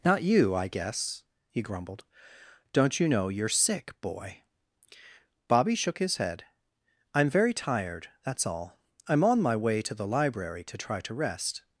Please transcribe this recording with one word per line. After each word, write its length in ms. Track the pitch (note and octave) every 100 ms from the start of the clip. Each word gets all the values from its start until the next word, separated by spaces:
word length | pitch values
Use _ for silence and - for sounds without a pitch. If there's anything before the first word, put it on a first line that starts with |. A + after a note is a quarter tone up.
"Not 200 | F3 F#3+
you, 320 | E3+ A3 G#2
I 120 | F#2 F#2+
guess," 560 | G2 F#2 - - - _ _ _
he 120 | A#2+
grumbled. 420 | G#2+ F#2 F2+ G2 _ _ - - - - _
"Don't 260 | - C3+ -
you 80 | E3+
know 200 | A#2 F#2+
you're 200 | G2 A2
sick, 440 | - - G3+ - -
boy?" 420 | F#2+ F2+ F2+ - _ _ _ _ _ - - - _ _ _
Bobby 280 | A#2+ F3
shook 240 | A#3 - -
his 180 | F#3 -
head. 280 | F#2 E2+ - _ _ _ _ _ _
"I'm 160 | C#3+ D3
very 240 | E3 A#3+
tired. 540 | A#3 - A#2 F#2 E2+ - _
That's 220 | - C3
all. 320 | - E2+ F2 _ _ _ -
I'm 160 | D3+
on 180 | G3+ A#3+
my 140 | D3
way 260 | A2 A2+ A2
to 120 | -
the 140 | A2 G2+
library 560 | C3 D3 A2 E2+ F2
to 140 | - -
try 240 | - G2+
to 120 | -
rest." 500 | A#2 C#3+ E2+ - - _ _